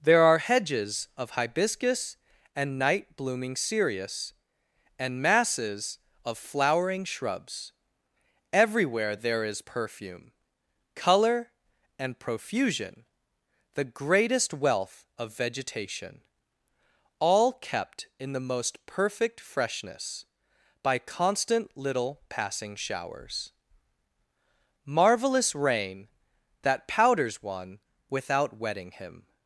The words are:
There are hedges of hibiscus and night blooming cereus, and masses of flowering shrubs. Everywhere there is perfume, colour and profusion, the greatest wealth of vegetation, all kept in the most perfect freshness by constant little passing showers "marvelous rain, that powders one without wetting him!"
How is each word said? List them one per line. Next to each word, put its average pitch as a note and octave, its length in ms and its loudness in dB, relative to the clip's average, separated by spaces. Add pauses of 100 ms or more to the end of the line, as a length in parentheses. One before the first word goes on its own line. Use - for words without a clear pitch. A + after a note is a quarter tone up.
There E3 200 8
are D#3+ 160 8
hedges D3 760 -2
of B2 160 -8
hibiscus G#3 840 -2 (380)
and C#3 260 -2
night D3+ 380 0
blooming B2+ 400 -4
cereus, B2 760 -2 (640)
and B2+ 240 -4
masses C3+ 800 0 (260)
of A#2 140 -6
flowering F3 640 0
shrubs. - 720 -8 (800)
Everywhere D3+ 640 2
there A2+ 260 0
is G#2+ 180 -4
perfume, G2+ 760 -8 (640)
colour A3+ 560 4 (480)
and C3 200 -6
profusion, B2 880 -2 (680)
the C#3+ 120 -2
greatest G3 680 0
wealth C3 540 -2 (100)
of A2+ 160 -10
vegetation, A#2 880 -8 (1000)
all G#3 340 6
kept - 540 -6 (120)
in C3+ 140 -8
the C3 80 -4
most B2+ 440 -4
perfect G#3+ 560 -2
freshness - 840 -6 (560)
by C3 160 2
constant - 760 -2
little C3+ 540 -2
passing G#2 460 -6
showers - 760 -8 (1300)
"marvelous A#3 680 4
rain, G#2+ 540 0 (520)
that C3+ 260 0
powders G#3+ 560 2
one F#2+ 360 -10 (320)
without C3+ 440 0
wetting G2+ 360 -6
him!" F2 360 -16 (180)